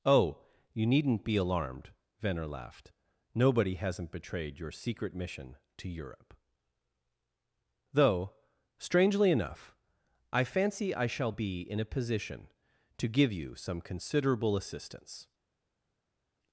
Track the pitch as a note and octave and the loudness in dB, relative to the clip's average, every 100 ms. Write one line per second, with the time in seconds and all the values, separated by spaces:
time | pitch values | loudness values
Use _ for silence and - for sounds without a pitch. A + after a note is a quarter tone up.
0 | - C#3 F2 C#2+ _ _ _ A2+ A2 C#3 | 6 6 6 -2 _ _ _ -2 4 4
1 | C#3+ A2 - G#2 F2+ F2+ C#2 C2 - - | 4 0 2 0 2 0 -2 -6 -14 -20
2 | _ _ G#2+ E2+ D#2 C#2 A#1+ - - _ | _ _ -4 -2 -4 -8 -10 -18 -20 _
3 | _ _ _ A2 C3 A#2 F#2+ F2+ F#2+ F2 | _ _ _ 2 4 4 0 0 -4 -4
4 | E2+ F2+ - F#2 D2+ C#2+ D#2 - A#2+ A2 | -8 -10 -8 -6 -6 -8 -10 -6 -6 -4
5 | G2+ F2+ F2 - C2 C2+ _ - F#2+ D#2+ | -6 -6 -8 -8 -14 -18 _ -12 -10 -8
6 | C#2 - _ - _ _ _ _ _ _ | -10 -14 _ -20 _ _ _ _ _ _
7 | _ _ _ _ _ _ _ _ _ C3+ | _ _ _ _ _ _ _ _ _ 4
8 | C3+ F2+ G2 _ _ _ _ _ - F3 | 4 4 -2 _ _ _ _ _ 0 4
9 | F#3+ G3+ G3+ C#3 D2+ - - _ _ _ | 4 4 4 4 0 -8 -20 _ _ _
10 | _ _ _ B2 B2+ F#3+ G3+ G3+ G3 - | _ _ _ -2 0 0 0 -2 -4 -2
11 | A#2+ - A#2+ G#2+ G#2 F2+ F2 G#2 A2 C#3 | -4 -2 -4 -2 -4 -4 -4 -4 -2 -4
12 | A#2+ A2 - A#1+ F#2+ _ _ _ _ - | -2 -2 -4 -12 -16 _ _ _ _ -6
13 | A#2 A2+ C3+ F#2+ C2+ A#1+ - F2 - F2+ | 0 4 2 2 -8 -10 -6 -6 -6 -10
14 | - D3 C#3 A#2 A2 G2+ - - - - | -2 0 2 2 2 0 -4 -12 -12 -16
15 | - - - _ _ _ _ _ _ _ | -16 -20 -20 _ _ _ _ _ _ _
16 | _ _ _ _ _ | _ _ _ _ _